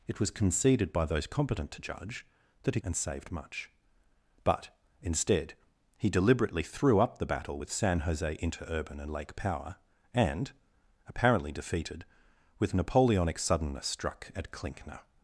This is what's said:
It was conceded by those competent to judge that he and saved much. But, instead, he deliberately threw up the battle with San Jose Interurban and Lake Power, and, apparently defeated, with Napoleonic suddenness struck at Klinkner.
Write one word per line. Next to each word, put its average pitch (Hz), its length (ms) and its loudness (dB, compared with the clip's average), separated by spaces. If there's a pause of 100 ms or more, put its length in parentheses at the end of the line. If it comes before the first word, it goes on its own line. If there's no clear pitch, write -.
It - 120 -6
was - 120 0
conceded 107 600 4
by 82 140 2
those 76 220 0
competent 127 440 -2
to - 100 -14
judge - 440 -10 (380)
that - 120 -2
he 113 80 0
and 90 120 -2
saved 69 360 -6
much. - 380 -10 (720)
But, - 260 2 (320)
instead, 82 520 0 (440)
he 110 120 2
deliberately 98 540 4
threw 120 360 4
up 120 180 2
the 82 80 -4
battle 71 340 -4
with - 140 -8
San 90 300 2
Jose 78 380 -2
Interurban 80 600 -4
and 73 120 -8
Lake 76 240 -8
Power, 78 420 -4 (360)
and, 107 380 2 (560)
apparently 98 440 2
defeated, 82 540 -6 (520)
with 107 160 0
Napoleonic 104 680 4
suddenness 73 480 0
struck - 480 -6
at - 160 -8
Klinkner. - 500 -12 (220)